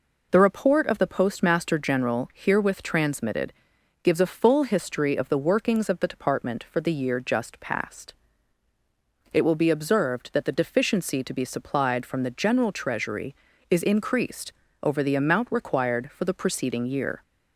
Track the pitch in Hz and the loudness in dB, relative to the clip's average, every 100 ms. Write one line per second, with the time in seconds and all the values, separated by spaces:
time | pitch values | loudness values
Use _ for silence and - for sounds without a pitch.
0 | _ _ _ 180 196 - 269 294 - 214 | _ _ _ 6 6 4 4 4 2 0
1 | 185 - 190 - 180 170 - 151 143 135 | -2 2 0 2 2 2 0 -2 0 0
2 | 123 120 131 _ - 202 202 190 - 165 | 0 -2 -4 _ 2 2 2 -4 -4 -2
3 | 151 139 113 82 67 _ _ _ _ _ | 0 -2 -4 -4 -6 _ _ _ _ _
4 | 175 165 180 - 226 285 269 180 - - | 0 2 0 4 4 4 2 -2 -2 -2
5 | 147 143 131 143 147 214 240 226 214 180 | 0 0 0 0 0 0 0 -2 -2 -2
6 | 180 - - 139 120 117 - 170 160 151 | -4 -2 -2 -2 -2 -8 -6 -4 -2 -2
7 | 127 123 127 113 - - - - - - | -2 -4 -2 -2 -4 -16 -6 -6 -6 -12
8 | - _ _ _ _ _ _ _ _ _ | -20 _ _ _ _ _ _ _ _ _
9 | _ _ _ 165 139 156 165 156 156 214 | _ _ _ 0 2 2 0 0 0 0
10 | 139 123 - - 151 139 160 - 254 202 | 0 -4 -4 -4 -2 -2 0 0 0 -2
11 | - 135 131 139 127 123 - 147 131 123 | -2 -4 -4 -6 -6 -8 -4 0 0 -2
12 | - 131 127 123 202 247 233 - - 110 | -4 -4 -4 -2 0 2 0 -2 -6 -4
13 | 110 107 104 - _ _ _ 175 202 208 | -4 -6 -8 -12 _ _ _ 0 2 0
14 | - 247 - - - _ _ _ 151 143 | 0 -2 -2 -6 -16 _ _ _ -2 0
15 | 139 139 147 180 240 233 - 143 123 120 | 0 2 2 0 0 -4 -2 0 0 -2
16 | 127 - 185 185 190 - 131 117 123 139 | -4 -6 -6 -2 -4 -2 -4 -2 -4 -4
17 | 117 - _ _ _ | -4 -8 _ _ _